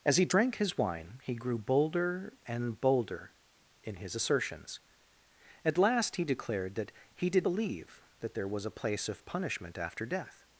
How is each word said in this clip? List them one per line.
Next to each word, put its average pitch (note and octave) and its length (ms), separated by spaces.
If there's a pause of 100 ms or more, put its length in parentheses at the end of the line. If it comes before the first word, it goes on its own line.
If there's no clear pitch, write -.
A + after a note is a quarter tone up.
As C#3+ 120
he F3+ 80
drank A3 300
his G#3 220
wine F2+ 460
he B2 120
grew A#2 220
bolder E3 760 (140)
and A#2+ 320
bolder A#2 520 (520)
in G#2 120
his F2+ 200
assertions. A2+ 640 (840)
At D#3 140
last A3 380
he F3+ 80
declared G2+ 520
that G#2 160 (240)
he F3+ 140
did F3 180
believe F3 600 (180)
that A2+ 140
there G2 140
was G#2 180
a G#2 40
place - 380
of - 160
punishment - 540
after E2+ 260
death. D#3 400 (140)